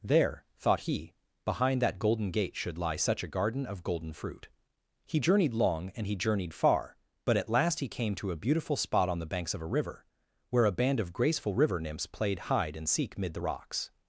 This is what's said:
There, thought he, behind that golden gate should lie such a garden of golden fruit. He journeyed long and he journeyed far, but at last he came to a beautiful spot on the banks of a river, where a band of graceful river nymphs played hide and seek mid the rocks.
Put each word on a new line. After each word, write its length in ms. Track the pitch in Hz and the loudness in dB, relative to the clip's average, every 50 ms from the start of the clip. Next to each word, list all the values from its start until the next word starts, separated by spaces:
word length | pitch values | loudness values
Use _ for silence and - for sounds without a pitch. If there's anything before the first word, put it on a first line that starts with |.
| - | 0
There, 420 | 101 139 165 135 76 69 - _ _ _ | 4 4 4 4 2 0 -8 _ _ _
thought 240 | _ - 117 98 - | _ 2 2 2 2
he, 320 | - - 147 87 76 - _ _ _ _ _ _ _ | 2 -4 -4 -4 -4 -10 _ _ _ _ _ _ _
behind 340 | 107 92 - 127 131 135 127 | -4 0 2 2 2 2 2
that 180 | 123 101 - 92 | 2 0 0 2
golden 320 | 110 107 117 110 107 95 | 2 2 2 2 0 0
gate 240 | 85 107 98 - - | 0 0 -2 -2 -4
should 220 | - - 90 78 | -6 -6 -6 -4
lie 180 | 82 85 82 78 | -2 -2 -2 0
such 280 | 76 - - 113 - - | 0 0 -2 -2 -2 -4
a 100 | 82 - | -4 -2
garden 340 | 95 98 113 113 135 135 | 0 0 0 0 -2 -4
of 160 | - 101 90 - | -4 -6 -6 -2
golden 300 | - 87 82 80 80 78 | -2 -2 -2 -4 -6 -8
fruit. 360 | - - 92 - - - - _ _ _ _ _ _ _ _ _ _ _ | -6 -8 -8 -8 -10 -18 -20 _ _ _ _ _ _ _ _ _ _ _
He 140 | - - 151 | -2 -2 0
journeyed 340 | 120 160 196 208 185 131 113 | 2 4 4 4 4 2 2
long 380 | 113 113 95 85 80 87 92 - | 2 2 2 2 0 -4 -6 -6
and 120 | 120 107 | -6 -4
he 80 | 98 104 | -2 -2
journeyed 400 | 90 - 113 107 101 92 85 - | 0 0 2 2 2 0 -4 -2
far, 420 | - - 151 117 71 60 - - _ _ _ _ _ _ | 2 4 4 4 4 0 -6 -16 _ _ _ _ _ _
but 140 | 127 117 | 2 2
at 120 | 101 92 - | 2 2 2
last 320 | 110 123 156 175 - - | 2 2 2 2 0 -2
he 60 | 143 | -6
came 280 | 117 - - 120 107 98 | -6 -4 -4 -2 -2 -2
to 160 | - - 95 | -2 -2 -4
a 60 | 87 | -4
beautiful 380 | 78 92 120 151 165 - - 151 | -2 0 0 0 0 0 -2 -4
spot 340 | - - - - 101 92 92 | -4 -2 0 2 2 2 2
on 100 | 87 87 | 0 -2
the 120 | 82 80 | -2 -4
banks 220 | - 90 87 - - | -4 -4 -4 -4 -6
of 80 | 85 | -6
a 100 | 80 82 | -4 -2
river, 340 | 107 151 - 85 82 - _ _ _ _ _ _ _ _ _ _ | -2 -2 -2 -4 -8 -12 _ _ _ _ _ _ _ _ _ _
where 160 | - 123 117 | 2 4 4
a 60 | 104 | 4
band 280 | 92 85 123 131 139 120 | 4 2 0 2 2 0
of 140 | 98 87 85 | -2 -2 0
graceful 400 | - 120 151 160 - - 107 92 | 0 2 2 2 0 -2 -2 2
river 260 | 107 147 143 98 82 | 2 2 2 2 -2
nymphs 280 | 80 78 78 78 - | -2 -4 -4 -6 -8
played 320 | - - - 110 101 98 - | -10 -4 -2 -2 -2 -2 -2
hide 360 | - - 139 113 87 78 76 | -2 -2 0 0 0 -2 -4
and 140 | 80 80 - | -4 -2 -2
seek 280 | - - 143 104 - | 0 0 -2 -4 -2
mid 160 | 101 98 87 82 | -4 -4 -4 -2
the 80 | 85 | -2
rocks. 500 | 85 82 71 - - _ - - - - _ _ _ | -2 -2 -2 -4 -8 _ -8 -8 -8 -10 _ _ _